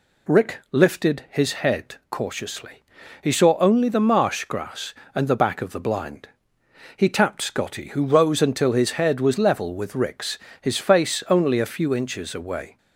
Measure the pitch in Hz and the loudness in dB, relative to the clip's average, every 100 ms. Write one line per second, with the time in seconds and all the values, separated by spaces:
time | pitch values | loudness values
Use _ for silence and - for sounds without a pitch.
0 | _ _ - 160 226 - _ 135 180 - | _ _ 2 2 2 -8 _ 2 2 2
1 | 160 147 - - 135 - 139 90 - - | -2 -2 -6 -2 -2 0 -2 -2 -6 -20
2 | _ - 98 - 104 - - - _ - | _ -8 -8 -8 -12 -12 -16 -20 _ -20
3 | - - 156 131 170 - 185 233 240 214 | -20 -6 -4 4 4 6 4 4 2 2
4 | 220 214 123 - - 98 80 - - - | 2 2 2 -2 -8 -8 -8 -12 -14 -16
5 | - - 139 123 110 - 95 90 95 104 | -10 -4 -2 2 2 0 -10 -6 -4 -4
6 | 76 71 - _ _ _ _ _ - - | -6 -14 -20 _ _ _ _ _ -20 -2
7 | 190 - 208 - - - 92 - - 139 | 0 2 0 0 -6 -6 -6 -10 -8 -4
8 | 139 151 160 151 143 131 139 120 123 - | 4 4 4 2 0 2 0 2 0 0
9 | 165 131 131 127 214 135 87 90 101 131 | -2 2 0 2 0 0 -4 -8 -8 -4
10 | 120 - - - - - 135 - - 190 | -4 -4 -12 -12 -16 -6 -4 -4 4 4
11 | 151 - - 180 156 120 113 - 156 123 | 4 -6 0 2 2 0 -2 -4 -2 -2
12 | 127 - 82 87 90 85 64 _ _ | -4 -8 -10 -10 -8 -10 -10 _ _